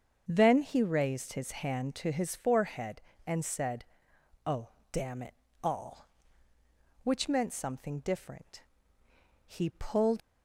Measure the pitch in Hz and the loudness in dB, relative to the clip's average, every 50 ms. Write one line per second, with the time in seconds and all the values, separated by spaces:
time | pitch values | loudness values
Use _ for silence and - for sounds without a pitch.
0 | _ _ _ _ _ - 170 180 220 226 240 285 285 - - 262 226 180 160 151 | _ _ _ _ _ -2 6 8 8 8 8 6 4 2 0 2 2 4 4 2
1 | 139 135 131 127 - - - 135 127 - - - - 143 131 127 127 139 - - | 2 2 0 -4 -6 -6 -6 -6 -6 -6 -8 -6 -4 -2 -2 -2 -4 -4 -6 -4
2 | - 165 143 156 185 160 - - - 247 240 220 208 - - - 117 107 104 - | -4 -2 -2 -2 -4 -4 -6 -4 2 4 4 4 2 0 -4 -8 -8 -8 -10 -12
3 | - - _ - - - 165 165 156 - - - 143 127 120 120 - _ _ _ | -18 -20 _ -14 -6 -4 -2 -2 -2 -4 -4 -2 -2 -4 -4 -6 -10 _ _ _
4 | _ _ _ _ _ _ - _ _ 156 147 120 - - - _ _ _ - 156 | _ _ _ _ _ _ -20 _ _ -4 -4 -4 -4 -10 -20 _ _ _ -6 -6
5 | 135 131 123 123 123 - _ _ _ _ _ _ - 170 143 - 117 - - - | -4 -4 -8 -8 -10 -12 _ _ _ _ _ _ -2 -2 -2 -2 -8 -14 -16 -18
6 | - _ _ _ _ _ _ _ - _ _ _ _ _ _ _ _ _ _ - | -20 _ _ _ _ _ _ _ -20 _ _ _ _ _ _ _ _ _ _ -4
7 | - 247 262 - - - 285 262 240 180 - - - 135 131 131 - 151 143 143 | 0 0 0 0 0 0 0 0 0 -2 -4 -6 -6 -6 -6 -6 -8 -8 -8 -4
8 | - - 185 - - - 135 - - _ - - - _ _ _ _ _ _ _ | -2 -2 -4 -4 -4 -16 -16 -16 -18 _ -20 -20 -20 _ _ _ _ _ _ _
9 | _ _ _ - _ _ _ _ _ - - - 175 165 _ - - - - 208 | _ _ _ -20 _ _ _ _ _ -20 -4 -2 -2 -2 _ -6 -8 -2 2 2
10 | 220 226 226 214 _ _ _ _ | 4 4 2 0 _ _ _ _